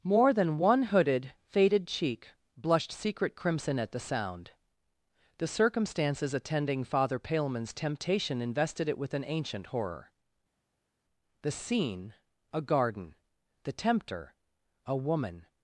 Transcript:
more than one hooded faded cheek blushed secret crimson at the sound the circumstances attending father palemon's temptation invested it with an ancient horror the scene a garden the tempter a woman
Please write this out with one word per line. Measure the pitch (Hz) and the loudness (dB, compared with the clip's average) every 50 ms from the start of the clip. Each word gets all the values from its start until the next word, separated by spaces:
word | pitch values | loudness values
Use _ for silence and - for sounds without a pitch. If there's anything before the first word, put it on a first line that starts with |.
| - | 2
more | 180 196 220 247 277 247 | 4 6 6 6 6 6
than | 214 185 165 156 | 4 2 2 2
one | 151 175 196 240 269 262 | 2 4 4 4 4 2
hooded | 202 202 190 165 139 135 127 131 135 - _ _ | 4 4 4 6 6 2 0 -2 -6 -18 _ _
faded | _ - 202 196 196 202 208 180 | _ 4 4 6 6 6 2 0
cheek | - - - 170 139 117 - - - - _ _ _ _ | -2 -4 -2 -2 -2 -2 -4 -10 -20 -20 _ _ _ _
blushed | 127 113 160 165 156 - - | -6 2 2 2 2 2 -2
secret | - - - 214 202 - 196 - - | -10 -4 -4 -4 -2 0 -2 -2 -2
crimson | - - 180 165 147 - - 139 | -2 -2 0 0 0 -2 -2 0
at | 127 113 - | 0 -2 -4
the | - 120 | -6 -10
sound | - - 139 117 104 92 90 87 87 - _ _ _ _ _ _ _ _ _ _ _ _ _ _ _ _ _ | -6 -4 -4 -4 -4 -4 -8 -10 -14 -18 _ _ _ _ _ _ _ _ _ _ _ _ _ _ _ _ _
the | - 165 | -6 -6
circumstances | 156 - - 220 233 - 233 220 - - - 151 143 143 - 151 135 139 | -4 2 2 2 2 2 0 -2 0 0 0 0 0 0 0 -2 -2 -2
attending | 131 _ - 156 151 147 143 139 131 123 | -4 _ -2 -2 0 0 0 -2 -2 -2
father | - - 135 135 123 131 123 | 0 2 2 2 2 0 -4
palemon's | - - 160 156 147 135 127 117 113 110 - | -2 -2 -2 0 0 0 -2 -4 -6 -6 -8
temptation | - 156 151 147 - - 175 185 208 - - 139 120 | -6 -4 -4 -4 -4 -2 -2 -2 -2 -2 -2 -4 -2
invested | 120 120 117 147 156 160 - - 165 151 | -2 -2 0 0 -2 -2 -2 -4 -2 -2
it | 139 | -2
with | - 139 131 - | -4 -4 -6 -4
an | 139 131 | -6 -4
ancient | 123 156 160 147 - - 101 90 | -4 -4 -4 -4 -6 -8 -10 -8
horror | - - 120 107 90 85 67 57 _ _ _ _ _ _ _ _ _ _ _ _ _ _ _ _ _ _ _ _ _ _ _ _ _ _ _ | -6 -4 -4 -4 -4 -6 -10 -14 _ _ _ _ _ _ _ _ _ _ _ _ _ _ _ _ _ _ _ _ _ _ _ _ _ _ _
the | - 151 | -6 -6
scene | 139 - - - 240 233 170 120 95 90 92 110 - _ _ _ _ _ _ _ | -6 -6 -6 -2 0 0 0 -2 -4 -8 -12 -14 -16 _ _ _ _ _ _ _
a | - 156 | -8 -8
garden | 151 - 156 139 123 117 101 101 90 78 - _ _ _ _ _ _ _ _ _ _ | -2 2 2 2 2 2 0 -6 -12 -12 -16 _ _ _ _ _ _ _ _ _ _
the | 143 | -10
tempter | 131 - - 220 233 214 - - 95 87 71 - _ _ _ _ _ _ _ _ _ _ _ | -10 -2 0 2 2 0 0 -4 -10 -10 -10 -14 _ _ _ _ _ _ _ _ _ _ _
a | - 135 | -4 -4
woman | 135 131 147 165 156 127 95 87 85 82 _ _ _ | -2 0 0 0 0 0 -4 -6 -12 -18 _ _ _